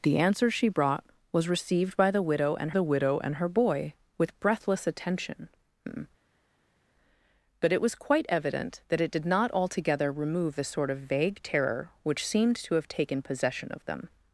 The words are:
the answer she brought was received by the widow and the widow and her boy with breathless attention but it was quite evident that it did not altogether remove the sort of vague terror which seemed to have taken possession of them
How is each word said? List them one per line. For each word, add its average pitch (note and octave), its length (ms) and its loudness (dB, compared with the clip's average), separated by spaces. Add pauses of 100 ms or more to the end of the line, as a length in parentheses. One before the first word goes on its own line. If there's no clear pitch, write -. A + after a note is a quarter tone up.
the D3 140 4
answer G3+ 320 2
she A#3 200 0
brought C#3+ 360 2 (260)
was E3 180 2
received F3+ 460 0
by F#3+ 140 6
the G3 140 0
widow D3 320 2
and D#3 160 -6
the F#3 140 0
widow C#3 340 2
and C#3+ 160 -4
her E3+ 120 -2
boy F3 460 0 (240)
with - 220 0
breathless G3+ 480 0
attention F3 640 -6 (2000)
but E3 120 4
it F#3 100 2
was A#3 120 0
quite D4+ 360 2
evident C#3+ 580 -2
that D#3+ 120 0
it D#3+ 100 2
did D#3+ 160 -2
not F#3+ 240 2
altogether D3+ 600 0
remove D3+ 440 -2
the C#3 100 -2
sort C#3+ 240 -2
of C3+ 120 -4
vague C#3+ 420 -2
terror C3+ 480 -2 (120)
which D3 240 -2
seemed A#3 300 2
to - 160 -6
have D#3+ 160 0
taken C#3 320 -2
possession - 520 -4
of - 120 -14
them - 240 -8 (240)